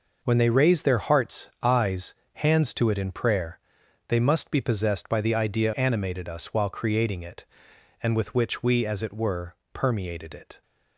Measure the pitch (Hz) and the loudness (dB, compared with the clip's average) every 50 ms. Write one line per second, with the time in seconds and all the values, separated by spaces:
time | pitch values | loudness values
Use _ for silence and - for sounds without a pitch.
0 | _ _ _ _ _ 127 120 120 117 117 117 135 143 175 180 - - 139 127 110 | _ _ _ _ _ 2 4 4 4 4 6 6 6 6 4 4 2 2 2 2
1 | - - 147 143 117 - - - - - _ _ - 120 127 123 113 98 95 92 | 2 2 2 2 2 -2 -8 -12 -12 -14 _ _ 0 2 2 2 2 0 -2 -4
2 | - - - _ _ _ _ - - 151 156 160 156 - - - 120 110 104 98 | -6 -8 -10 _ _ _ _ -2 0 2 2 2 2 0 0 0 2 2 2 0
3 | 98 95 - - - 120 107 95 85 82 85 _ _ _ _ _ _ _ _ _ | -2 -4 -6 -2 0 0 2 2 -2 -6 -12 _ _ _ _ _ _ _ _ _
4 | _ - 120 117 120 135 156 151 - _ - 143 - - 113 101 107 107 101 - | _ -2 0 2 2 2 2 0 0 _ -2 -2 0 0 -2 0 0 0 0 -2
5 | - - 117 110 104 113 110 113 110 107 95 113 110 110 107 - 131 131 123 107 | -2 -2 -2 0 0 0 0 0 -2 -2 0 0 0 0 0 0 0 0 0 0
6 | 98 95 90 92 87 87 85 85 - - - 110 104 95 - - - 110 107 110 | -2 -4 -4 -6 -8 -8 -8 -10 -10 -4 -2 -2 -2 -2 -4 -4 -2 0 2 2
7 | 117 107 98 87 85 87 - - - _ _ _ - - - - _ _ _ _ | 0 0 -2 -6 -8 -12 -14 -16 -20 _ _ _ -20 -20 -20 -20 _ _ _ _
8 | - 113 113 113 107 - - 127 120 - - - - 123 123 120 113 104 107 95 | -2 0 0 0 0 0 0 0 0 0 -2 -2 0 0 2 2 0 -2 -2 -4
9 | 110 107 - 110 113 107 92 87 87 85 _ _ _ _ _ - - 131 117 104 | -4 -6 -4 -4 -2 -2 -2 -2 -6 -10 _ _ _ _ _ -2 0 0 0 0
10 | 92 87 85 80 82 82 - - - _ - - _ _ _ _ _ _ _ | -4 -6 -8 -8 -10 -12 -14 -16 -16 _ -20 -20 _ _ _ _ _ _ _